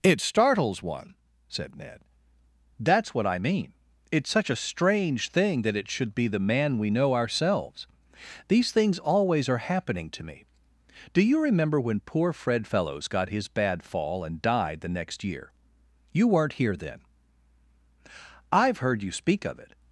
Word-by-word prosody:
"It 185 -4 +7
startles 220 - +3
one," - - -9 0.4
said - - -7
Ned. - - -16 0.8
"That's - - +3
what - - 0
I - - 0
mean. - - -2 0.4
It's 150 -4 0
such 220 -3 +2
a - - 0
strange 180 - +1
thing 180 -7 +2
that 110 -1 -1
it 100 - -4
should 115 -6 -3
be 120 0 0
the 105 -2 -2
man 125 +6 +1
we 105 -1 -1
know 130 +5 +3
ourselves. 120 -4 -1 0.6
These 230 +5 +4
things 215 -5 +3
always 175 -11 +2
are 125 +6 -2
happening 95 - -3
to - - -10
me. 75 -3 -16 0.7
Do 175 - +4
you 275 +11 +4
remember 160 - +2
when 115 -5 -2
poor 170 +2 -1
Fred 120 -7 -2
Fellows 70 -6 -3
got 95 -3 -2
his 105 0 -4
bad 100 -7 -1
fall 90 +1 -5
and 80 0 -9
died 75 +1 0
the - - -8
next 85 +1 -6
year? 95 -4 -7 0.6
You 220 +9 +4
weren't 155 - +2
here 105 -6 +1
then." - - -12 1.5
"I've 255 -5 +5
heard 125 -5 -1
you 95 - -5
speak 175 - -1
of - - -6
it." - - -22
130 Hz, 170 wpm, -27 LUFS, -, 1.5 s, It